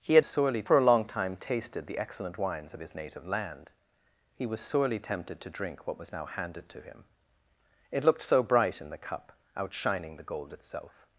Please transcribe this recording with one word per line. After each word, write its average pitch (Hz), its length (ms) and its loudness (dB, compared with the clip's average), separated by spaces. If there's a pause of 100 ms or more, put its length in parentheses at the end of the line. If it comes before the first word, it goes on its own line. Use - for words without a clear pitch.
He 156 140 2
had 156 100 12
sorely 131 420 2
for 156 120 6
a 131 60 6
long 120 220 6
time 95 300 -4
tasted 101 500 -4
the - 120 -6
excellent 95 400 -6
wines 85 360 -4
of 82 60 -12
his 80 140 -12
native 78 320 -10
land; 92 460 -6 (600)
he 131 120 -6
was 110 140 -4
sorely 131 400 0
tempted 90 400 -6
to 92 100 -10
drink 85 360 -8
what - 120 -6
was 85 140 -12
now 78 140 -6
handed 87 420 -8
to - 140 -14
him, - 220 -18 (880)
it 139 140 -2
looked 156 180 6
so 135 200 6
bright 110 380 4
in 76 100 -10
the 76 80 -10
cup, - 340 -10 (240)
outshining 92 600 -2
the 78 80 -16
gold 76 280 -8
itself. - 540 -12 (120)